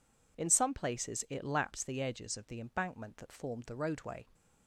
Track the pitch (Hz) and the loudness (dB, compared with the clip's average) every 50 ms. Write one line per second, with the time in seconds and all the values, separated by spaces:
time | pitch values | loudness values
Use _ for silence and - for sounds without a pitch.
0 | _ _ _ _ - - - - 160 170 - - 254 269 262 - - 131 120 120 | _ _ _ _ -20 -20 -4 -2 6 6 8 8 8 4 2 0 0 0 2 0
1 | - - 113 - - _ 139 - - 139 143 151 123 - - - - - 131 131 | -2 -2 -2 -4 -4 _ -4 -4 -2 2 4 4 2 2 -2 -6 -4 -2 0 0
2 | 135 131 117 - 120 113 - 110 104 - 123 117 113 120 _ 185 185 180 - - | 0 0 -2 -4 -6 -6 -6 -6 -6 -8 -6 -6 -6 -2 _ 0 0 0 -4 -8
3 | 110 104 - - - - - - - 135 117 117 117 - 117 127 151 160 156 135 | -10 -10 -10 -12 -14 -14 -10 -6 -4 -2 -2 -2 -4 -6 -2 0 0 0 0 -2
4 | - - - - - - - _ _ - _ _ - | -4 -6 -8 -8 -10 -16 -20 _ _ -20 _ _ -20